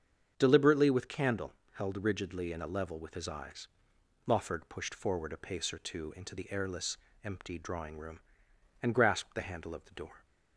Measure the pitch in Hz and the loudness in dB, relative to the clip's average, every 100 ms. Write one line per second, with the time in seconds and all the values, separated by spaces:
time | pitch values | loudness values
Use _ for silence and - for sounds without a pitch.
0 | _ _ _ _ 131 143 143 147 143 127 | _ _ _ _ 8 10 8 8 6 4
1 | - - 135 107 71 _ _ - 98 98 | 0 0 0 0 -4 _ _ -6 -4 0
2 | 107 95 92 90 87 82 78 98 90 80 | 0 0 -2 -4 -4 -4 -4 -4 -4 -6
3 | 80 90 85 76 67 - - _ _ _ | -8 -8 -8 -8 -10 -14 -18 _ _ _
4 | _ _ - 113 - 85 - - - - | _ _ 0 0 0 -8 -8 -10 -10 -4
5 | 107 90 78 80 - 90 - 85 - 87 | -2 -2 -4 -10 -8 -6 -6 -6 -8 -8
6 | 78 90 95 95 - 101 95 90 - - | -8 -10 -12 -10 -6 -4 -4 -4 -6 -8
7 | _ _ 107 92 - 87 87 87 78 78 | _ _ -10 -10 -8 -10 -6 -6 -6 -10
8 | 80 - _ _ _ _ _ _ 123 113 | -12 -14 _ _ _ _ _ _ 0 6
9 | 113 92 - - 92 87 82 80 - - | 6 4 -4 -10 -8 -8 -8 -10 -12 -14
10 | 82 - _ _ _ | -14 -14 _ _ _